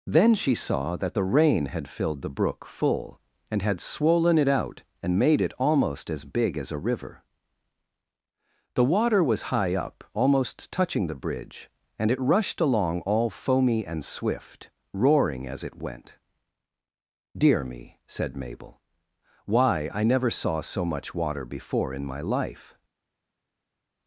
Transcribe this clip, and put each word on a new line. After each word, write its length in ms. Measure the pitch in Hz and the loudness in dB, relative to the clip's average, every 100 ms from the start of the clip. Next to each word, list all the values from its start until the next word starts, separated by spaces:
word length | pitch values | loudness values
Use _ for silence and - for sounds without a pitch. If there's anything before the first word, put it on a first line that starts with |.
Then 280 | - 131 226 | 2 4 4
she 220 | 220 - | 4 2
saw 400 | 120 - 78 73 87 | -2 0 -2 -2 -2
that 180 | 92 | -2
the 100 | - | 0
rain 440 | 95 127 160 98 69 | 2 4 4 2 0
had 220 | 82 71 | -4 -8
filled 320 | - 90 76 | -4 -4 -2
the 80 | 78 | -6
brook 360 | 69 92 - | -2 -2 -2
full, 540 | - - 147 80 55 - _ _ _ | -16 -2 0 0 -6 -16 _ _ _
and 120 | 107 | -2
had 180 | 104 92 | -2 -2
swollen 580 | - - 151 170 170 165 | -6 0 2 4 4 4
it 100 | 139 | 4
out 340 | 135 64 - _ _ | 2 -2 -8 _ _
and 160 | 90 90 | 0 2
made 220 | 135 143 | 4 4
it 120 | 90 - | 2 0
almost 500 | 135 151 98 71 - | 2 2 2 -2 -6
as 160 | 76 | -6
big 320 | 69 113 110 71 | -4 0 0 -2
as 140 | 67 | -4
a 80 | 76 | -4
river. 440 | 92 110 64 - _ _ _ _ _ _ _ _ _ _ _ _ _ _ _ | -2 -4 -6 -14 _ _ _ _ _ _ _ _ _ _ _ _ _ _ _
The 100 | - | 0
water 380 | 127 190 233 208 | 2 2 4 4
was 280 | 151 107 - | 4 2 0
high 240 | 123 92 | 0 2
up, 300 | 90 55 _ - | 0 -4 _ -10
almost 580 | 104 135 139 127 - - | 0 2 4 0 -6 -10
touching 360 | - 185 127 85 | -4 -2 0 -2
the 80 | |
bridge, 540 | 71 82 65 55 - - _ _ - | -2 -4 -4 -8 -16 -20 _ _ -2
and 120 | 110 | 0
it 100 | 127 | 2
rushed 400 | 127 190 196 - | 2 2 0 0
along 400 | 151 117 87 85 | 0 2 0 0
all 280 | 92 107 117 | 0 0 0
foamy 560 | - - 131 131 113 | -2 0 2 2 0
and 200 | 87 82 | -2 -6
swift, 640 | - - 113 78 - - - _ _ | -6 -4 -4 -4 -10 -20 -20 _ _
roaring 540 | 98 127 151 92 65 65 | 0 4 4 2 -2 -6
as 160 | 67 | -6
it 160 | 80 - | -8 -6
went." 380 | 78 60 - - _ _ _ _ _ _ _ _ _ _ _ 92 | -8 -8 -18 -20 _ _ _ _ _ _ _ _ _ _ _ 2
Dear 280 | 151 98 | 4 4
me!" 340 | 65 60 58 _ _ | 0 -10 -14 _ _
said 300 | - 73 67 | -6 -4 -4
Mabel." 420 | 62 58 55 - _ _ _ _ _ _ - | -8 -10 -14 -18 _ _ _ _ _ _ 0
Why, 440 | 113 127 85 76 | 2 4 2 -2
I 120 | 104 | 0
never 260 | 110 127 120 | 2 2 2
saw 300 | - 101 80 | 0 -2 -2
so 240 | - 104 | -2 -2
much 300 | 85 73 - | -2 -2 -4
water 300 | - 80 71 | -2 -2 -2
before 480 | 64 69 - 123 73 | -6 -10 -4 -2 -2
in 120 | 67 | -4
my 160 | 69 67 | -6 -6
life 580 | 82 127 82 60 - _ _ _ _ _ _ _ _ _ _ _ _ _ | -4 -4 -4 -10 -20 _ _ _ _ _ _ _ _ _ _ _ _ _